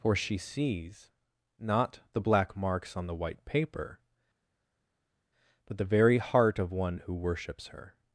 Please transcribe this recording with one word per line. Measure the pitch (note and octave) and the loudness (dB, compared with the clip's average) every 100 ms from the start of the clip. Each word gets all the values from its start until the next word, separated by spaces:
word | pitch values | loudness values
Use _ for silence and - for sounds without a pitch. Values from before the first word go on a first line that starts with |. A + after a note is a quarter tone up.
For | A2 | 2
she | G2+ - G2+ | 0 -2 -6
sees, | - - D3 F2+ E2 G#2 - _ _ _ _ _ | -6 -4 -4 -4 -8 -16 -20 _ _ _ _ _
not | A2 G#2+ B2 - _ | -2 0 0 -6 _
the | A2 | -4
black | G#2 G#2+ F#2+ G2 | 4 4 2 -2
marks | F#2+ F#2 - F#2+ | -2 -2 -4 -8
on | |
the | F2 | -6
white | E2+ E2+ - | -4 -6 -8
paper, | - C#3+ D#3 - E2+ - _ _ _ _ _ _ _ _ _ _ _ _ _ _ _ _ _ | -4 -2 -2 -6 -10 -12 _ _ _ _ _ _ _ _ _ _ _ _ _ _ _ _ _
but | G2+ | -6
the | G2 | 2
very | G#2+ A2+ B2 | 6 6 6
heart | - B2+ A2+ G#2 | 4 4 4 2
of | F2+ | -2
one | F#2 F2+ F2 | -2 -2 -4
who | - | -6
worships | F2+ F2 E2+ - - - | -4 -2 -2 -6 -12 -14
her. | - - _ _ | -16 -18 _ _